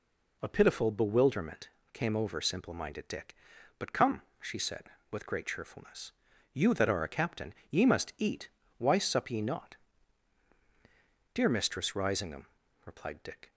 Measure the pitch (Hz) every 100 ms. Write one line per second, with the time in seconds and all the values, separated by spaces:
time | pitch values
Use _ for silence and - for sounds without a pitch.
0 | _ _ _ _ 107 - 208 - 113 104
1 | 107 113 135 104 80 - - _ _ -
2 | 117 107 107 80 - 92 - 85 78 73
3 | - - - - - - - _ - -
4 | 262 - _ _ - - - - - -
5 | _ 104 - 92 - - 80 - - -
6 | - _ _ _ _ - 208 - 110 92
7 | 80 - 165 - - - _ 156 254 110
8 | - _ 214 - - _ _ _ 123 190
9 | - 127 - 113 107 156 - - _ _
10 | _ _ _ _ _ _ _ _ _ _
11 | _ _ _ - 240 110 - - - 98
12 | 95 98 90 71 - _ _ _ - -
13 | 80 76 - - -